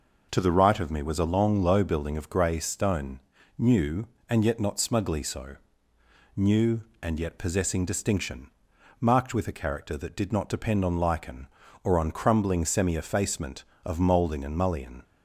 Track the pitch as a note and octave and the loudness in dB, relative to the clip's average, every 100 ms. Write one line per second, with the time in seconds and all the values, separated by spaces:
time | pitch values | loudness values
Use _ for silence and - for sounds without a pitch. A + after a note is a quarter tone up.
0 | _ _ _ - F#2 F2 F#2+ G#2+ D#2+ D#2 | _ _ _ 0 4 6 6 4 -2 -4
1 | D2 D#2+ E2+ F#2 G#2 G#2 F2 G2 F#2+ D#2+ | -2 0 2 2 2 4 4 4 2 -2
2 | D2 D2+ - F#2 E2+ E2 - - G2+ E2 | -2 -6 -4 0 0 0 -6 -2 -2 0
3 | C#2 C2+ _ _ _ - A2+ A#2 D2 E2 | -4 -12 _ _ _ -2 2 4 2 -2
4 | A2 _ _ A#2 G#2+ A2+ G2+ - - A#2 | -8 _ _ 2 2 0 -4 -4 -2 -2
5 | F2+ D#2 C#2 C#2 C2 C#2 _ _ _ _ | -2 -4 -6 -10 -12 -18 _ _ _ _
6 | _ _ _ - G2 G#2+ A2+ A2+ - _ | _ _ _ 0 2 4 2 0 -6 _
7 | E2+ D#2 E2 - F2+ F#2 F#2 F#2 F2+ - | -6 -4 -6 -6 -2 0 0 -2 -2 -2
8 | - G2 - - - _ _ _ - _ | 0 -2 -2 -10 -16 _ _ _ -20 _
9 | A#2 B2+ B2 A2+ - - D2+ D2 - D2+ | 2 2 2 -4 -4 -6 -6 -6 -6 -8
10 | D#2+ - G2 G2+ - F2 - G#2 F2+ F2 | -8 -6 -2 -2 -2 -4 -2 0 0 0
11 | E2+ E2 - C2 C2+ _ - - G2 F2 | 0 -2 -6 -16 -18 _ -20 -8 2 2
12 | D#2+ - B2 A2 G2+ F2 D#2 - F#2 D#2+ | 2 0 2 2 2 0 0 0 0 0
13 | - G#2 G2+ - C#2+ C2+ - _ - E2+ | -2 -2 -2 -4 -10 -12 -20 _ -8 0
14 | F#2 F2+ E2+ D2+ C#2 D#2+ F#2 D#2 B1+ B1 | 4 4 2 -4 -6 -2 -2 -2 -8 -16
15 | - _ | -20 _